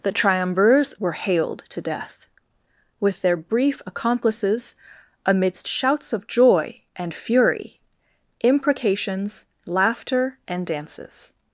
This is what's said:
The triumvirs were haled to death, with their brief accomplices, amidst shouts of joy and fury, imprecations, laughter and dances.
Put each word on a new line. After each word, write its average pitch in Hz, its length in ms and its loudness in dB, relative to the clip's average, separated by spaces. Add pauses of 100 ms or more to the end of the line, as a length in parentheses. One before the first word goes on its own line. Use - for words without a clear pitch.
The 302 80 0
triumvirs 196 880 2
were 180 140 -2
haled - 580 -2
to - 100 -8
death, - 460 -8 (760)
with 196 220 0
their 175 140 2
brief 247 500 0
accomplices, 233 880 -2 (520)
amidst 190 400 0
shouts - 460 -2
of 196 140 -6
joy 233 560 2 (140)
and 175 180 -6
fury, - 680 0 (600)
imprecations, 208 1040 0 (200)
laughter 240 720 -2 (100)
and 180 180 -4
dances. - 680 -10 (180)